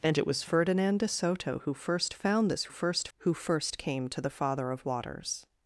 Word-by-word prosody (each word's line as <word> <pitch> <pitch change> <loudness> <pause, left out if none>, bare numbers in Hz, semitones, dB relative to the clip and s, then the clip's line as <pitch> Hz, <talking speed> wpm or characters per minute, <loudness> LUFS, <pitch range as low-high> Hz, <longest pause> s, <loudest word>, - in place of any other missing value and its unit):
And 160 -1 +4
it - - +4
was 140 0 +1
Ferdinand 190 +4 +4
de 225 - +2
Soto 180 -3 0
who 145 - -3
first 175 +5 0
found 210 +1 +3
this 155 - -1
first, 175 +1 0
who 175 - +2
first 160 -2 -1
came 135 -5 -3
to 130 - -5
the 140 - -2
Father 135 -2 -1
of 130 0 -6
Waters. 125 -3 -4
165 Hz, 200 wpm, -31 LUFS, 140-180 Hz, -, And